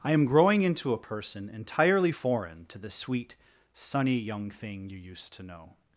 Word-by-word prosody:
I 150 - +1
am 150 -2 +5
growing 175 +10 +6
into 165 -8 0
a - - -1
person 105 -2 -9
entirely 165 - +3
foreign 105 - -3
to - - -15
the 110 +2 -13
sweet, 120 +5 -6 0.4
sunny 130 -2 -1
young 105 -2 -7
thing 100 -2 -12
you 95 - -14
used 90 -1 -13
to 95 - -15
know. 85 -3 -19
110 Hz, 180 wpm, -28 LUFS, 100-145 Hz, 0.4 s, growing